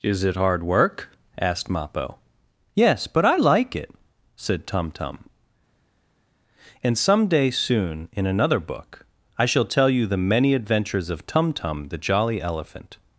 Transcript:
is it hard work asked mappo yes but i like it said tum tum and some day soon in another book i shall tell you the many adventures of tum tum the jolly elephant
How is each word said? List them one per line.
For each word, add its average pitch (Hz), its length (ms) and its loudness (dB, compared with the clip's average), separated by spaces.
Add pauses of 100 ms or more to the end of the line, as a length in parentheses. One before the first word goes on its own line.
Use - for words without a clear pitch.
is 101 200 0
it 92 120 0
hard 92 280 0
work 98 520 0 (240)
asked 87 300 -4
mappo 76 480 -6 (560)
yes 196 320 2
but - 180 0
i 277 140 4
like 233 400 2
it - 180 -8 (400)
said - 320 -4
tum 85 260 -4
tum - 360 -10 (1500)
and 120 160 0
some 208 300 4
day 143 220 2
soon 87 640 -2
in 98 120 -2
another 107 340 2
book - 460 -12 (320)
i 117 60 2
shall 123 220 2
tell 135 240 2
you 123 160 2
the 98 100 0
many 113 380 2
adventures 104 560 -2
of 82 160 -6
tum 165 260 0
tum 76 380 -6
the 85 80 -8
jolly 104 420 -2
elephant 80 580 -8 (200)